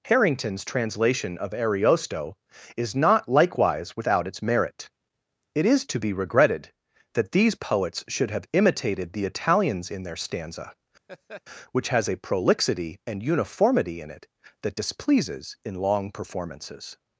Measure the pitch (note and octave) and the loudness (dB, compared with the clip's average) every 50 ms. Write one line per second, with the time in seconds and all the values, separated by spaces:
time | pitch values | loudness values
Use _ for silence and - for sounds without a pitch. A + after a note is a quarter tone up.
0 | _ - A3+ C4 A#3 E3+ C#3 C3+ - A2 F#2+ F#2+ - - - C3 A#2 A2 - G2+ | _ 2 2 4 4 2 0 0 -2 -6 -6 -6 -8 -4 -2 -2 -2 -2 0 2
1 | A2+ A#2 B2+ - - F#2 F2 - G2 F#2 G#2 A#2 A#2 A2 G#2 G2 G2+ B2 D#3+ E3+ | 2 2 2 0 -4 -6 -6 -6 -6 -6 -4 -2 0 0 0 4 6 4 4 4
2 | - - - E2 D2 D#2 - _ _ _ _ - - - - - A#2+ A2 F#2 C3+ | 2 -6 -6 -6 -6 -6 -10 _ _ _ _ -20 -20 -12 -6 -6 -6 -2 0 2
3 | D3 F3 G#3+ A3 - - B2+ C#3+ E3 F3 - - G#2+ F2 D2+ D#2 F2 - - - | 4 4 4 4 2 2 6 6 6 6 4 2 2 2 2 0 -6 -8 -8 -4
4 | A2+ A#2 G#2 F#2 E2+ - - - A2 A2 A#2+ A2+ F2+ - _ - - - _ _ | 0 2 2 2 0 -2 -8 -4 -2 0 2 2 0 0 _ -14 -20 -20 _ _
5 | _ _ _ _ _ _ _ _ _ _ _ D3 D#3+ A3 C#4 C4+ - - - A#2+ | _ _ _ _ _ _ _ _ _ _ _ 0 2 4 2 2 0 -4 -6 -4
6 | G#2 G#2+ F#2+ F#2 F#2+ - - B2 D3+ A#2+ F#2 D#2 - - _ _ _ _ _ _ | -2 -2 -2 -2 -4 2 6 6 6 6 4 -4 -6 -16 _ _ _ _ _ _
7 | _ _ _ B2 A2 - - F#3 A3 A3+ F#3+ _ - - A#2 G2+ F#2 E2+ - - | _ _ _ -2 -2 2 2 4 4 4 2 _ -2 0 0 0 0 -2 -4 -8
8 | - - - - C3+ G#2 G#2 G2+ F#2+ _ - F3+ G#3+ F#3+ - - - A2+ G2 F2 | -10 -8 -4 -2 -2 -2 -2 -6 -6 _ 0 4 4 4 2 2 -4 -2 -2 -2
9 | F2+ E2 - G#2 G2 F#2 - - - - E3+ G#3 G3+ D3 G2+ F2+ F2 - G2+ F#2+ | -6 -6 -4 -4 -4 -4 -6 -4 0 2 2 2 2 0 -2 -4 -6 -8 -8 -8
10 | F#2 F2+ E2 - - - - F2+ D#2+ D#2 - - - - - _ _ _ _ _ | -8 -10 -10 -10 -8 -6 -6 -6 -6 -8 -10 -12 -14 -14 -16 _ _ _ _ _
11 | _ _ C#4 _ _ _ A3 F#3+ _ - - - - _ - C3 - - B2+ A#2 | _ _ -20 _ _ _ -20 -18 _ -18 -20 -20 -20 _ -4 -4 -2 2 0 0
12 | G#2 - F#2+ - - - - F#2+ F#2 C#3 G#3+ - - - G#2+ F2 E2+ D#2+ D#2 - | 2 0 -4 -4 -2 -2 -2 2 4 4 4 4 2 -2 0 -2 -4 -8 -8 -10
13 | _ - G#2+ G2 G#2+ C#3 E3+ C#3+ G#2 - - - F#3+ A#3+ C4+ F#3 F#2+ F2 E2+ E2+ | _ -8 -8 -6 -2 -2 0 -2 -2 -4 0 2 4 4 4 2 0 -2 -6 -8
14 | D#2 D2+ D2 D2 - _ _ _ _ - _ _ - G#2 G2+ - G#2 - - - | -10 -12 -14 -16 -18 _ _ _ _ -20 _ _ -6 -6 -4 -4 -8 -8 -8 -6
15 | - - D4 A#3+ D#3 - C#2+ C2 - - - _ _ A2+ F#2+ F2+ F#2+ G2 G#2 G2+ | 0 2 2 2 2 -2 -6 -10 -10 -16 -20 _ _ -8 -6 -2 0 0 2 0
16 | G2 G2 - - F2 - - F#2 F2 E2+ D2 C#2+ - - D2 - - - - _ | -2 -6 -8 -10 -12 -8 -6 -8 -6 -8 -10 -14 -14 -16 -16 -16 -16 -18 -18 _
17 | _ _ _ | _ _ _